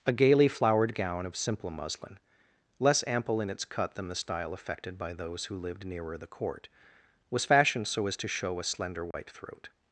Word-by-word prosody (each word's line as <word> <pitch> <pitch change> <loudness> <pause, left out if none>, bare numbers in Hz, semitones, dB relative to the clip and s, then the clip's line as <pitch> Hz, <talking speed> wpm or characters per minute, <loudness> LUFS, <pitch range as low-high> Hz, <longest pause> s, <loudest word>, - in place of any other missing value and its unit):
A 130 - +5
gaily 140 +3 +8
flowered 115 -4 +3
gown 90 -2 -3
of 90 - -9
simple 110 -6 -3
muslin, 80 -2 -8 0.6
less 140 +3 +6
ample 115 -2 0
in 105 - -3
its 95 - -5
cut - - -4
than 100 -2 -7
the 90 - -8
style - - -4
affected 90 0 -8
by 85 -1 -6
those 85 0 -7
who 100 - -8
lived 90 +2 -8
nearer 85 -3 -8
the - - -14
court, - - -7 0.6
was 125 - 0
fashioned 140 -6 +6
so 110 -2 0
as 100 - -1
to - - -4
show 90 -1 -2
a - - -6
slender 90 -2 -3
white 85 - -9
throat. - - -15
100 Hz, 200 wpm, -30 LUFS, 90-120 Hz, 0.6 s, gaily